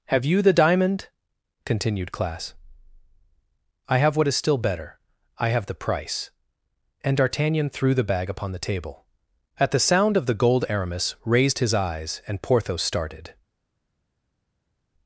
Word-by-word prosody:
Have 130 -1 +1
you 180 +7 +3
the 195 -1 +6
diamond?" 185 +4 +3 0.6
continued 100 -4 -2
Class. 85 -6 -6 1.3
"I 130 -1 +3
have 150 +2 +3
what 155 -1 +3
is 140 - +1
still 150 0 +2
better. 95 -9 -5 0.4
I 115 - 0
have 115 -3 -1
the - - -7
price;" - - -4 0.7
and 135 - 0
D'Artagnan 150 +3 +1
threw 130 0 +1
the 130 -1 +1
bag 95 -2 -2
upon 100 -1 -6
the 90 - -8
table. 95 -3 -7 0.5
At - - +2
the - - +2
sound 200 +3 +4
of 190 - 0
the 125 - +1
gold 120 +3 +2
Aramis 90 -5 -2
raised 125 +4 +3
his 115 -4 +1
eyes 80 -5 -4
and 100 -2 -7
Porthos 105 -8 0
started. 80 +1 -4
120 Hz, 145 wpm, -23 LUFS, 95-145 Hz, 1.3 s, the